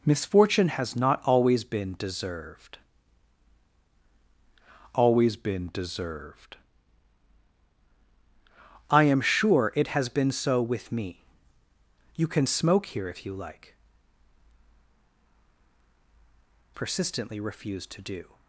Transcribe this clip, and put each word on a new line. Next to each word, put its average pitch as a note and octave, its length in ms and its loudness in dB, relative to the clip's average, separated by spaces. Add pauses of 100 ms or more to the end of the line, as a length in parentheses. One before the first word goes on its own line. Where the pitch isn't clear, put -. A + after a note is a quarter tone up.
"Misfortune G3+ 640 4
has - 260 -6
not B2+ 300 0
always B2 380 4
been G2 360 -6
deserved F2 800 -10 (2250)
always A#2 400 4
been F#2 380 -6
deserved." E2 840 -10 (2250)
"I D3+ 140 6
am C#3 160 4
sure C#3+ 560 2
it D3 120 0
has C3+ 200 -2
been C3+ 240 0
so B2+ 300 0
with A#2 300 -6
me. G#2+ 340 -8 (920)
You D#3+ 100 0
can D3+ 200 0
smoke F#3 400 0
here F#2+ 240 -8
if - 160 -14
you G2 80 -8
like." F2+ 420 -14 (3000)
Persistently A2 680 -6
refused G2+ 520 -8
to G2+ 100 -16
do. F#2 340 -12 (120)